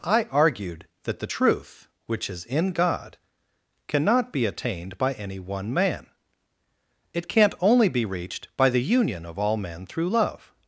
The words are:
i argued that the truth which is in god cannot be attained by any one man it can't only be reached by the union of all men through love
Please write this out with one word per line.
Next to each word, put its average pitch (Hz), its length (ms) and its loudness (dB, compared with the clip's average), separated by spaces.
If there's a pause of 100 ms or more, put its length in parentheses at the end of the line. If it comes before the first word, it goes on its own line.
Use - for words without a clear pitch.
i 214 220 2
argued 110 600 0 (160)
that - 160 -4
the 110 80 -4
truth - 640 0 (200)
which 113 220 -4
is 90 160 -8
in 170 280 -2
god 165 440 -2 (720)
cannot 220 460 2
be 123 120 0
attained 95 540 -4
by 135 140 0
any 98 260 -6
one 98 340 -6
man 160 340 -2 (1040)
it 170 140 -4
can't 214 320 4
only 220 300 4
be 123 160 0
reached 92 500 -6
by 131 140 4
the 123 140 2
union 143 420 0
of 82 140 -8
all 104 180 0
men 90 300 -6
through 165 220 -4
love 190 440 -2 (160)